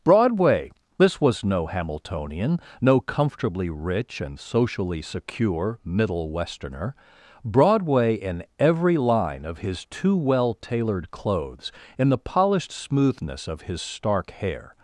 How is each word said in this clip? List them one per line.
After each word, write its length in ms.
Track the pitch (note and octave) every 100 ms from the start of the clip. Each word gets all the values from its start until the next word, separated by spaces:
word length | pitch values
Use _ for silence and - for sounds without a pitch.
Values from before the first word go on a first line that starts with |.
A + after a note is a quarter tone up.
Broadway! 680 | D#3 G3+ B3 A3 E3+ F#2+ C#2 _ _ -
This 220 | F#3 -
was 220 | C#3 A2
no 220 | G2+ F#2
Hamiltonian, 960 | D#2+ F#2+ E2 D#2 - E2+ D2+ D2+ A#2+ E3+ - -
no 180 | B2 C3
comfortably 720 | - - D3 - A2+ F2+ F2+
rich 500 | D2+ E2 F#2 - -
and 180 | D2 C#2+
socially 640 | - A#2 A#2+ - F#2 E2
secure 800 | - F#2 - - A2+ E2 G2 A#2
Middle 460 | - F#2 A2 E2+ D#2+
westerner. 680 | D#2+ E2+ - C#2+ C2+ G#2 - _ _ - -
Broadway 720 | A#2 A2+ E3 G#3+ E3+ C3+ A#2
in 300 | A2 F#2+ E2+ - -
every 400 | D3 E3 F3 E3
line 440 | A#2+ A2+ E2+ C#2
of 160 | D#2 E2+
his 280 | G2+ F2+
too 320 | - - F#3+ G3
well 360 | C3+ C3 B2
tailored 560 | A2 - A#2 A2+ F#2+ E2
clothes, 600 | - A2 F#2 C#2 - - - - -
in 120 | C3+
the 80 | B2+
polished 560 | - F#3 G3 G3 -
smoothness 760 | - - C#3 C#3 - D2+ C2 -
of 140 | D#2+
his 200 | - F2
stark 500 | - - A2 G2+ -
hair.... 420 | - G2+ C#2+ - _